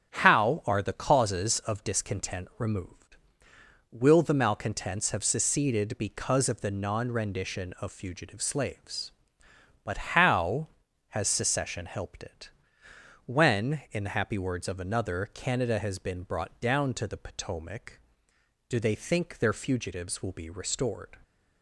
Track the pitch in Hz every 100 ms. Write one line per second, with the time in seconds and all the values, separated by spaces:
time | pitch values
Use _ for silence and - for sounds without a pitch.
0 | _ - 190 139 107 165 - 101 101 -
1 | - 143 107 92 104 - - 101 - 95
2 | - 101 - 90 90 - 113 101 82 -
3 | _ - _ _ - - - _ _ 117
4 | 131 165 160 147 117 107 113 104 - 95
5 | - 104 - 117 - - 143 110 104 120
6 | 107 - - 131 131 120 104 101 101 107
7 | 123 117 107 95 95 - 90 - 98 -
8 | 95 90 - 107 - 143 113 - - -
9 | - _ _ _ - - _ _ - 98
10 | - 170 180 104 85 123 160 _ _ _
11 | _ 110 101 - 110 - 85 - 87 110
12 | 87 - - _ - _ _ _ - -
13 | - - - 123 160 101 117 151 - 110
14 | 98 107 95 104 92 90 - 92 90 113
15 | 104 87 - - - 123 120 107 101 90
16 | 98 90 87 90 87 - 117 139 139 -
17 | 101 - - - - 85 82 107 - -
18 | _ _ _ _ _ _ _ 120 110 107
19 | - 175 170 - 110 - - 127 98 87
20 | 87 - 98 90 82 92 - - 127 98
21 | 92 - _ _ _ _